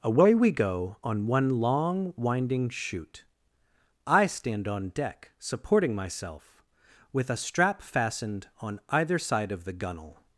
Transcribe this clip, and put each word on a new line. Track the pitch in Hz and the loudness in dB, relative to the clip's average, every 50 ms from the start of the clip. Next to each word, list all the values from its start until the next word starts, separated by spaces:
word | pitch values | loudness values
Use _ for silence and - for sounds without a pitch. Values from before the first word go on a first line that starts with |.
| - | 0
Away | 120 110 131 180 208 233 | 2 6 6 8 8 8
we | 226 240 226 | 6 4 4
go | 151 - 110 95 90 90 90 92 101 _ | 4 2 0 0 0 -2 -4 -4 -8 _
on | - 117 110 104 104 | -4 -2 -2 0 0
one | 113 127 135 135 131 131 117 | 2 2 2 2 2 2 2
long, | 113 120 131 147 160 170 180 190 190 180 - | 2 2 2 2 0 0 -2 -2 -4 -6 -6
winding | - 120 120 120 127 127 123 131 127 127 120 | -2 -2 0 0 0 0 -2 0 0 -2 -2
chute. | - - - - - 87 78 _ - - _ _ _ _ _ _ _ _ _ _ _ _ _ _ _ _ _ | -4 -6 -8 -8 -8 -8 -10 _ -18 -20 _ _ _ _ _ _ _ _ _ _ _ _ _ _ _ _ _
I | 131 156 196 208 | 4 4 4 4
stand | 175 - - - 127 110 104 98 104 | 4 -2 -6 -6 -4 -4 -2 -2 -4
on | 101 101 98 92 | -4 -4 -4 -4
deck, | - - 143 113 - _ - - _ _ | -4 -4 -4 -4 -6 _ -20 -20 _ _
supporting | - - - - - - 208 214 185 135 | -8 -8 -8 -8 0 2 2 4 4 2
myself | 107 101 95 90 - - 104 87 78 73 _ _ _ _ _ _ _ _ _ _ - - _ _ | -2 -4 -6 -8 -8 -8 -10 -10 -10 -12 _ _ _ _ _ _ _ _ _ _ -20 -20 _ _
with | - 135 127 131 | -2 -2 0 0
a | 120 | -2
strap | - - - - 175 175 196 202 - | -4 -4 -4 2 2 2 2 2 -4
fastened | - - - 131 117 110 - - 117 107 104 98 - - _ - | -12 -4 0 0 0 0 -2 -4 -6 -6 -6 -6 -8 -12 _ -10
on | 113 107 104 101 _ - | -8 -8 -8 -10 _ -2
either | - 151 165 156 180 160 | 0 0 2 0 -2 -2
side | - - 123 107 107 101 | 0 0 -2 -2 0 -2
of | 104 87 87 | -6 -8 -6
the | 95 | -10
gunwale. | 90 90 98 90 87 80 78 78 - - _ _ _ | -8 -6 -6 -6 -6 -8 -12 -16 -20 -20 _ _ _